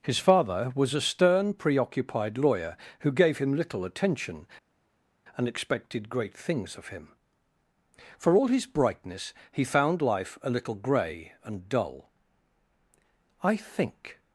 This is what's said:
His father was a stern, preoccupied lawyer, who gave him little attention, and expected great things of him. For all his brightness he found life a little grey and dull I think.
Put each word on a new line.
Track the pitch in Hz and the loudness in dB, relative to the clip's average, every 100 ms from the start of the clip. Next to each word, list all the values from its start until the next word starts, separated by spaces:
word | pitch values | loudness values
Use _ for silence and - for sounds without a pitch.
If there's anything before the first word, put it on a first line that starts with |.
His | - 123 | -2 2
father | - 190 113 90 120 | 6 6 4 -2 -4
was | 131 135 | 0 0
a | 147 | 0
stern, | - - 180 185 202 | -4 2 4 4 0
preoccupied | 196 156 139 120 - - 117 107 113 | -2 0 2 0 -2 -4 -4 -4 2
lawyer, | 143 101 82 - - - | 2 2 -4 -10 -20 -4
who | 147 | -2
gave | 131 165 143 | 4 4 4
him | 139 | 0
little | 139 160 101 | 0 -2 -4
attention, | 90 - 196 156 - 80 82 - _ _ _ _ _ _ - - | -6 -2 0 0 -6 -12 -16 -20 _ _ _ _ _ _ -14 -4
and | 120 | -4
expected | - - 120 _ 120 101 | -4 -4 -6 _ -10 -6
great | 127 101 - | -6 -6 -8
things | - 151 90 - | -6 -6 -6 -14
of | - | -14
him. | 90 76 _ _ _ _ _ _ _ _ _ - - | -16 -16 _ _ _ _ _ _ _ _ _ -20 0
For | 170 | 4
all | 190 262 | 6 4
his | 262 - | 0 0
brightness | 151 120 92 92 92 - - - | 2 2 0 -12 -12 -12 -16 -10
he | - | -4
found | 127 147 143 175 | 2 2 2 0
life | 135 98 95 - | 0 0 -4 -8
a | 139 | -4
little | 120 - 104 | -4 -4 -8
grey | 113 135 82 82 82 - | 0 0 0 -8 -16 -18
and | - 101 95 | -12 -12 -2
dull | 127 82 65 _ _ _ _ _ _ _ _ _ _ _ _ _ _ | -2 -2 -8 _ _ _ _ _ _ _ _ _ _ _ _ _ _
I | 185 214 | 0 0
think. | - - 156 _ - - _ | -4 -4 -4 _ -20 -20 _